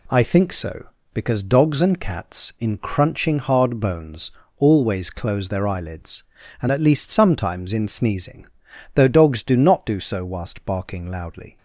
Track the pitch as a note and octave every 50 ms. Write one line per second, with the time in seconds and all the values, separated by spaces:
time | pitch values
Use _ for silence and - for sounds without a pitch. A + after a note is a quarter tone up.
0 | _ - C3 B2+ A#2 - - F3 F#3 F3 - - - F#2 F2+ E2+ - - _ _
1 | _ _ _ A#2 - - A2+ G#2 G2 G2 A#2+ B2+ D3 D#3+ D3 C3+ E3+ G3 F#3 F3+
2 | - A2 F2 E2+ - _ - - - - - _ A#2 A2 G#2 - - - - -
3 | C#3+ D#3+ - - - D#3+ D3+ C#3+ - - C3+ B2+ B2+ B2 A#2+ A2 G#2+ G2 F2 E2
4 | D#2+ D#2+ D#2+ E2 - - - - _ _ _ _ C#3+ D3 D#3+ D3+ B2+ A2 G2+ F#2
5 | F2+ - - - - A2+ G#2 G2+ F#2+ F2+ G2+ G2 G2+ G2+ G2 F#2 E2+ D#2+ D#2+ D#2
6 | - - - - _ _ _ _ - - - - - B2 C#3 C#3+ D#3 D3+ D3 -
7 | - - - - A3 F#3+ D#3 - G#2 G2 F2+ F#2 F#2 F#2 G#2 A2 G#2+ G#2 - -
8 | B2 A2 G2+ F#2 - - - - - _ _ _ _ _ - - - - - C#3+
9 | C3+ C3+ A#2 D#3 D#3+ D3 B2 G#2+ - - C3 B2 C#3 F3 F#3+ - _ - G#2+ F#2+
10 | - - A2 F#2 F#2 F2+ F#2 F2+ F2 - - - _ - F#2+ F#2 F2+ - - F2+
11 | F2 F2 F#2 F2+ F2 E2+ - - - - _ _